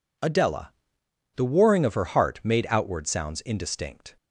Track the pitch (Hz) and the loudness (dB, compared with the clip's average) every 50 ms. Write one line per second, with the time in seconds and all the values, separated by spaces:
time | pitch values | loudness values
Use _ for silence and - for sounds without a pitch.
0 | _ _ _ _ - 165 151 185 156 95 73 - - - _ _ _ _ _ _ | _ _ _ _ -4 0 2 2 2 2 0 -4 -12 -14 _ _ _ _ _ _
1 | _ _ _ _ _ _ _ - 127 123 139 175 214 226 208 185 151 110 - 110 | _ _ _ _ _ _ _ -4 -4 0 4 4 6 6 6 4 2 2 0 0
2 | 95 - - 139 95 73 - - - 107 113 117 - - 113 110 - - 92 82 | -2 2 2 2 2 2 -2 -6 -2 0 0 0 2 0 0 0 0 -2 -6 -6
3 | 78 - - 87 78 78 78 - - - 113 95 87 - - - 82 71 58 _ | -6 -4 -4 -4 -4 -4 -8 -10 -6 -6 -6 -6 -4 -8 -8 -8 -8 -10 -10 _
4 | _ - _ _ _ _ | _ -20 _ _ _ _